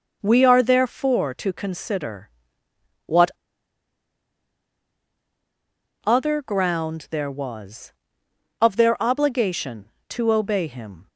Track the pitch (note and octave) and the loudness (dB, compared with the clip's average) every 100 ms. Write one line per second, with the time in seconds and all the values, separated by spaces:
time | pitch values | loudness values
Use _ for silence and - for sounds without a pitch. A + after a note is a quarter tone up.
0 | _ _ G3+ B3 B3+ B3 A#3+ B3+ B3+ - | _ _ 2 4 6 6 4 2 0 -2
1 | C4+ A#3+ C#3+ B2+ G3+ - G3 F3+ - G3 | 0 0 0 -4 -6 -6 -8 -8 -6 -6
2 | C3+ G2+ F#2+ _ _ _ _ _ _ _ | -6 -10 -16 _ _ _ _ _ _ _
3 | - E3+ F3 - _ _ _ _ _ _ | 0 4 4 0 _ _ _ _ _ _
4 | _ _ _ _ _ _ _ _ _ _ | _ _ _ _ _ _ _ _ _ _
5 | _ _ _ _ _ _ _ _ _ _ | _ _ _ _ _ _ _ _ _ _
6 | - B3 D4+ D4+ - G3 F3+ E3+ D#3+ D#3+ | 0 0 0 -4 -2 -2 0 -2 -4 -8
7 | - D3+ C#3+ C#3 C3+ A2 G2 A2 - _ | -6 -6 -6 -6 -8 -8 -14 -18 -20 _
8 | _ _ _ _ _ _ A3+ G3 A#3 A3+ | _ _ _ _ _ _ 2 4 2 2
9 | A#3 C4 D4 B3 G3+ F3 C3+ A2+ G2 _ | -2 0 0 0 -2 -4 -8 -10 -16 _
10 | _ - A3+ A3 G#3 G3+ D#3+ B2+ G#2+ F2 | _ -2 0 0 0 -4 -4 -8 -12 -14
11 | G2 | -20